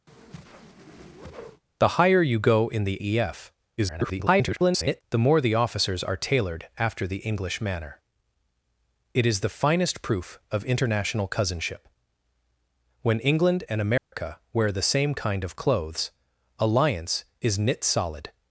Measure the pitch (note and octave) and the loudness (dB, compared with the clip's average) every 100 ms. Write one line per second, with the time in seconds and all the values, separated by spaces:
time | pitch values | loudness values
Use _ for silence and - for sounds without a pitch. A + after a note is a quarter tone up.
0 | _ A#3 A#3 - - - - - - - | _ -20 -20 -20 -20 -20 -20 -20 -20 -20
1 | - - - - - - _ _ A2 - | -20 -20 -18 -16 -18 -20 _ _ 2 4
2 | F3+ F#3 D#3 A2+ A#2+ A2 A2+ A2 G2 G2 | 4 6 4 4 4 4 2 0 -2 -2
3 | G2+ A2+ F#2+ - - _ _ - G2 D#2+ | 0 0 -2 -6 -18 _ _ -4 -4 -2
4 | - F#2+ - G3 G3 - F3+ F3+ - D3 | -4 0 2 2 2 2 2 2 -2 -4
5 | _ A#2 A#2+ D#3+ B2 A2 A#2+ G2+ - F2+ | _ 2 4 4 4 2 0 -2 -2 -2
6 | - F#2+ - C3+ F#2 E2 - - A2+ - | -4 -4 0 0 0 -6 -12 -4 -4 -2
7 | F#2 G2 A2 G#2 F2+ - G#2+ F2+ D2+ - | -6 -4 -4 -4 -4 -4 -4 -4 -8 -16
8 | _ _ _ _ _ _ _ _ _ _ | _ _ _ _ _ _ _ _ _ _
9 | _ C3 A#2 G#2+ G#2+ - C#3+ F3 F3 - | _ 0 2 0 -4 0 2 2 0 -4
10 | - G2+ - - _ G#2+ B2+ B2 B2 G#2+ | -4 -4 -4 -20 _ -4 0 0 2 0
11 | G2 A2 G2 - F#2+ E2+ - - _ _ | -2 -2 -2 -2 -2 -2 -6 -8 _ _
12 | _ _ _ _ _ _ _ _ _ _ | _ _ _ _ _ _ _ _ _ _
13 | A#2 A2 B2+ D#3 F3+ F3+ - A2 G#2 B2 | 0 2 2 4 2 2 -2 -2 0 0
14 | _ - D#2+ - _ A2+ G#2+ F#2+ - C#3 | _ -10 -10 -10 _ 0 0 0 0 0
15 | C#3+ C3+ A2 G2 F2+ - - A2 D#2 D#2+ | 0 -2 -2 -2 -4 -4 0 0 -2 -6
16 | - _ _ _ _ - A2+ A#2 D3+ F2+ | -8 _ _ _ _ -2 2 2 2 -2
17 | E2 - - _ A#2 G2 G#2+ - - - | -4 -8 -8 _ -2 0 -2 -2 -2 -2
18 | F2 D2+ - _ _ | -2 -8 -14 _ _